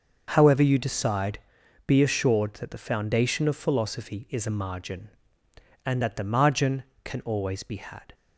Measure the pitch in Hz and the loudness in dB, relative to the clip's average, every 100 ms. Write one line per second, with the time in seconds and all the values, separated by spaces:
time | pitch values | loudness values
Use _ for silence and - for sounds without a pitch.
0 | _ _ - - 151 139 143 139 131 - | _ _ -2 6 6 8 4 4 0 -4
1 | 120 101 98 101 _ _ _ _ - 135 | -2 -2 -4 -6 _ _ _ _ 2 4
2 | 143 - 139 110 104 - 120 - - 110 | 4 2 2 2 0 -6 -14 -14 -6 -4
3 | 107 117 120 - 151 139 - 135 110 - | 0 0 0 0 -2 0 -2 0 -2 -6
4 | - 101 - 123 110 107 95 92 - 92 | -10 -12 -8 -6 -4 -4 -4 -8 -10 -12
5 | 104 _ _ _ _ - _ _ 135 127 | -12 _ _ _ _ -20 _ _ -4 -2
6 | 117 - 98 117 147 135 135 135 - _ | -2 -4 -4 2 2 2 -2 -2 -10 _
7 | - 127 120 104 95 98 - 98 - - | -12 -10 -4 -4 -4 -6 -10 -12 -12 -18
8 | - _ _ | -20 _ _